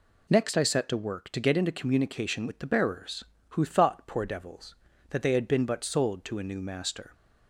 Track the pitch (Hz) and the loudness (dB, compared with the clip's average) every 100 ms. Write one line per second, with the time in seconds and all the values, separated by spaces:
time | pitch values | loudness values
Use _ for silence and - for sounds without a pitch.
0 | _ _ _ 208 220 170 143 131 - 117 | _ _ _ 4 4 0 2 0 0 -4
1 | 107 95 - 127 127 151 180 160 127 131 | -4 -8 -8 0 2 2 0 -2 2 2
2 | 135 - 104 - 113 - 139 226 139 90 | 2 -2 -4 -4 -6 -8 -2 2 0 -2
3 | - - - _ _ - 151 - 160 - | -10 -14 -14 _ _ -4 0 4 4 2
4 | - 120 104 95 90 - - _ _ _ | -6 -4 -4 -6 -10 -18 -20 _ _ _
5 | _ 139 139 127 117 139 120 117 - 151 | _ -2 2 2 4 2 2 -2 -2 2
6 | 123 95 - 107 95 98 95 92 90 - | 2 0 -6 -6 -4 -4 -6 -6 -6 -6
7 | - _ _ _ | -14 _ _ _